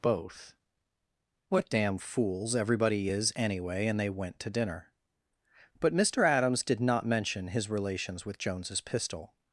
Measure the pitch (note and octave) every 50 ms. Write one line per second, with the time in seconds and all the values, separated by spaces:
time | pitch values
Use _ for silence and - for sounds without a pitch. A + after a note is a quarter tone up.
0 | - B2 A2 E2+ F2 F#2+ - - - - _ _ _ _ _ _ _ _ _ _
1 | _ _ _ _ _ _ _ _ _ _ G3 F#3 - _ - A2 G#2+ G2+ G2 F#2
2 | - - - C3 A#2 G2 F#2 F#2 G#2 A2+ A#2+ A#2+ G#2+ G#2+ A#2 G#2+ A2+ A2 G#2+ G2+
3 | G2 G2 G2 G2+ A2 G#2 - - A#2 G#2+ G2 F#2 F2+ F2+ F2+ F#2+ G#2 A2 G#2+ G#2
4 | G#2 G2+ F#2+ F#2+ F#2+ F2+ - _ - A2 G2+ A#2 A2+ F#2+ D#2+ D#2+ - _ _ _
5 | _ _ _ _ _ _ _ _ _ _ _ - - _ _ _ - D#3+ D#3+ F3
6 | G#3 - - C4 G3+ E3 D3 C3 B2+ B2+ B2+ A#2+ - - B2 G#2+ B2 B2+ A#2+ A2+
7 | - A2+ A#2 A2+ G2+ - - G#2 F#2 F2+ F#2 A#2 G2+ G#2 G#2+ G#2 G2 G2 F#2+ F2
8 | - - F#2 F2 - G2+ G2+ _ - G#2+ F#2 F2+ F2 - G2 F#2+ - - - A#2
9 | - - - E2 E2 - _ _ _ _